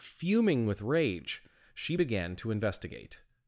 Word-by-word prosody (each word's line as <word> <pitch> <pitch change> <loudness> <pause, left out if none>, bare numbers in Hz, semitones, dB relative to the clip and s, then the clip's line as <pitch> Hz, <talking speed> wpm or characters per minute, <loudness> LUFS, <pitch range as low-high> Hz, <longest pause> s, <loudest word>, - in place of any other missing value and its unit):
Fuming 190 - +2
with 105 0 -1
rage, 120 - 0 0.3
she 160 - -2
began 100 - 0
to 110 +4 -4
investigate. 105 -3 -5
115 Hz, 120 wpm, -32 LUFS, 100-165 Hz, 0.3 s, Fuming